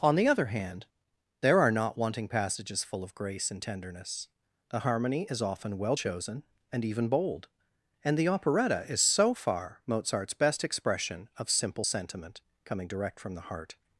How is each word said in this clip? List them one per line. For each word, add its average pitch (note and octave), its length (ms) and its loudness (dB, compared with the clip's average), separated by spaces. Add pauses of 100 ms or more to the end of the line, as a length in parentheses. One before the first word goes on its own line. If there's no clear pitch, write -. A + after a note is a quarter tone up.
On D3+ 140 6
the G3+ 120 6
other A#3+ 200 4
hand', F#2+ 400 -6 (540)
there D3+ 180 8
are C3 120 6
not A2 240 2
wanting A2+ 320 -2
passages G2 560 -2
full F#2+ 200 -6
of F#2 100 -12
grace G2 380 -4
and G2 100 -8
tenderness, F#2 680 -8 (420)
the A#2 80 0
harmony B2+ 500 0
is A#2+ 120 -2
often G2 360 -2
well A2 200 0
chosen G#2 480 -4 (280)
and A#2+ 140 -2
even A2+ 240 0
bold, C#3+ 400 0 (560)
and D3+ 140 4
the D#3+ 80 2
operetta F3 600 2
is A#2+ 120 0
so A3+ 320 4
far F2+ 540 -2
Mozart's G#2+ 480 -2
best D3 280 2
expression F#2+ 760 -2
of A#2 120 -6
simple G#2+ 360 0
sentiment F2 580 -6 (240)
coming F#2+ 220 -4
direct G2 340 -4
from F#2+ 140 -6
the E2+ 60 -10
heart. E2 340 -10 (240)